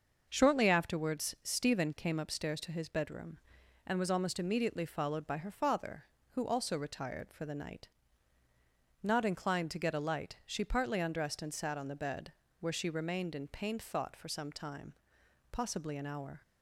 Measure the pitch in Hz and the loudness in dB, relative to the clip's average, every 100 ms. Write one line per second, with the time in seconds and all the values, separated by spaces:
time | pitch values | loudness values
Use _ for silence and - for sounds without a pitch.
0 | _ _ _ - 262 277 208 170 - 165 | _ _ _ 8 8 10 8 6 4 -2
1 | 156 151 - - - - 247 220 156 - | 0 -2 -4 -6 -4 2 4 4 2 0
2 | 175 160 151 - 156 156 - 165 156 160 | 0 0 -2 -2 -2 -2 -4 -6 -2 -2
3 | 151 - 165 160 - - - - - 185 | -2 -6 -10 -14 -18 -20 -20 -18 -2 0
4 | 185 185 185 - 180 233 233 - 160 - | 2 2 2 0 0 2 0 0 -4 0
5 | 147 156 151 147 190 - 294 233 - 156 | 0 -2 -4 -6 -6 0 2 2 -2 -10
6 | - _ _ - - 247 - 151 147 - | -16 _ _ -4 0 0 0 -2 -2 -4
7 | 131 - - - 151 143 - - - _ | -6 -4 -8 -8 -6 -6 -6 -10 -16 _
8 | _ _ _ _ _ _ _ _ _ _ | _ _ _ _ _ _ _ _ _ _
9 | 196 233 220 175 196 180 160 160 165 151 | 2 4 4 2 2 2 0 0 0 0
10 | 151 151 - - - - 208 247 247 208 | 0 -2 -4 -14 -8 -4 2 2 2 0
11 | 165 160 147 - 151 - 156 147 139 143 | 0 0 -2 -2 -6 -4 -4 -4 -6 -4
12 | 143 - - - _ _ 165 160 175 160 | -4 -4 -8 -18 _ _ -4 -2 -2 0
13 | 160 185 175 151 143 - 208 220 - 156 | 0 0 -2 -4 -8 -4 -4 -4 -4 -4
14 | 131 - 160 - 147 - 151 143 - - | -4 -8 -8 -6 -6 -6 -8 -8 -12 -18
15 | _ _ _ _ _ - 240 185 151 143 | _ _ _ _ _ -4 -2 -2 -4 -4
16 | 143 147 139 147 _ _ | -4 -6 -8 -12 _ _